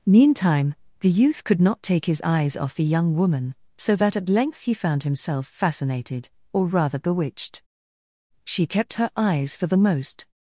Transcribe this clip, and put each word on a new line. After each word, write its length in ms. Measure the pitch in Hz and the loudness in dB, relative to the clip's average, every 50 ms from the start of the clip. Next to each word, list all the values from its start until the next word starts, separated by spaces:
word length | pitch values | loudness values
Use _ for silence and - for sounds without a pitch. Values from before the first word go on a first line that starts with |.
| _ | _
Meantime 680 | 196 190 220 277 294 277 - 190 180 151 143 143 143 147 _ - - _ _ | 6 8 8 8 6 4 4 2 2 2 2 0 -2 -4 _ -18 -20 _ _
the 80 | - 185 | 0 2
youth 340 | 170 196 254 294 311 - - | 4 4 2 2 2 -2 0
could 180 | - 202 170 | 0 2 4
not 220 | 180 190 - _ - | 4 2 2 _ -4
take 220 | - 185 165 - | -2 -2 0 0
his 160 | - 160 147 - | 0 -2 -2 0
eyes 340 | - 165 160 147 143 139 | 0 0 0 0 -2 -2
off 180 | - - 139 - | -4 -6 -6 -4
the 80 | - 156 | -4 -2
young 320 | 151 160 165 170 170 156 | 0 0 0 0 0 0
woman, 400 | 160 190 185 151 131 127 127 131 _ - - _ | 0 0 0 0 -2 -4 -8 -10 _ -20 -20 _
so 180 | - - - 208 | -6 0 0 2
that 200 | 180 208 208 - | 2 2 0 0
at 140 | 208 190 180 | -2 -2 0
length 320 | 196 214 262 311 - - | 0 0 0 -2 -6 -6
he 120 | - 247 226 | -6 -6 -4
found 300 | - - 170 147 143 - | -2 -2 -2 -2 -2 -2
himself 440 | 143 139 - - - 147 135 135 | -2 -2 -2 -2 -2 -4 -4 -6
fascinated, 840 | - - - 202 170 147 - 143 135 131 127 123 - 127 123 120 - _ _ - _ - | -8 -6 -2 -2 -2 -2 -2 -4 -4 -4 -4 -6 -8 -8 -10 -10 -12 _ _ -20 _ -4
or 140 | 196 190 | -2 -2
rather 320 | 170 185 180 156 143 - 139 | 0 0 0 0 0 -2 -4
bewitched. 640 | - 175 175 180 160 135 _ - - - - - _ _ _ _ _ _ _ _ _ _ _ _ _ _ _ _ _ | -4 -2 -2 -2 -4 -4 _ -8 -10 -10 -12 -18 _ _ _ _ _ _ _ _ _ _ _ _ _ _ _ _ _
She 240 | - - - 170 | -6 -2 -2 -2
kept 260 | - - 196 233 _ - | 0 0 -4 -2 _ -4
her 160 | - 233 226 _ | -4 -4 -4 _
eyes 400 | - 220 208 165 143 139 139 - | -2 -2 0 0 0 -2 -4 -4
for 120 | - 185 | -4 -2
the 100 | 156 185 | 0 2
most 480 | 190 202 208 170 135 135 - - - - _ _ _ _ | 2 4 2 2 -2 -4 -6 -10 -10 -16 _ _ _ _